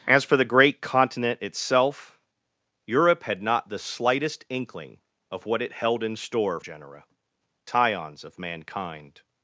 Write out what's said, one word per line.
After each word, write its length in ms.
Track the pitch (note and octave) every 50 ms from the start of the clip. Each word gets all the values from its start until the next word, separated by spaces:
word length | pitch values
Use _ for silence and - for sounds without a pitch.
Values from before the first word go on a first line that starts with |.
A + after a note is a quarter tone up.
| _
As 160 | - C3 C#3 -
for 120 | - D3+
the 100 | C3 B2+
great 360 | A2 A#2+ C3 C3+ D3 C#3 _
continent 600 | - - - C3 C3 B2+ - B2 A#2+ A#2+ B2 -
itself, 760 | G#2 G2 - - - - C3 B2+ B2+ C#3 D3 - - - _ _ _ _ _ _ _ _ _ _ _ _ _ _ _
Europe 380 | - A2+ C#3 E3+ F3 F3 E3+ -
had 180 | A#2+ G#2 F#2
not 280 | G2+ A2 A#2 A2+ - G2+
the 100 | G#2 G2
slightest 680 | - - - - A#2+ A#2+ C3 C#3 D3 D#3 - - - _
inkling 480 | C3 B2+ B2 - - F2+ D2+ C2 - _ _ _ _ _ _ _
of 160 | F#2+ F#2 -
what 160 | G#2+ A2+ A2
it 100 | A#2+ -
held 320 | - - A#2 A2+ A#2 A2+ A2+
in 120 | A2 A2
store 440 | G#2+ - - - A#2 G#2+ G2 E2+ E2
genera 460 | - - D#2+ D2+ D2 C#2+ C#2+ C#2+ _ _ _ _ _ _ _ _ _ _ _ _ _ -
tions 540 | - A#2+ A#2+ A#2 G#2 F2+ D#2+ D2+ D2+ - -
of 160 | E2 _ -
mankind. 840 | F2+ E2+ E2+ D#2+ D#2 - - G2 F#2 E2+ D#2+ D#2 C#2+ C#2+ _ - _ _ _ _